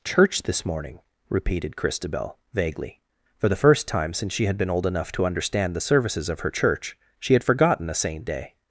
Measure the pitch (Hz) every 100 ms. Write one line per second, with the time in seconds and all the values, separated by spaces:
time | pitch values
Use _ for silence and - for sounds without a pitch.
0 | - - 196 - - - - 80 76 -
1 | _ _ _ 98 - 87 78 - - -
2 | 85 69 52 - _ - 82 82 65 -
3 | _ _ _ _ 107 95 147 151 - 98
4 | 78 90 101 - 101 98 92 90 90 87
5 | 78 - 90 85 - 104 92 82 - 143
6 | 117 - 76 80 - - 120 73 - -
7 | _ _ - 127 - 127 160 151 82 78
8 | 92 78 - 69 - _ _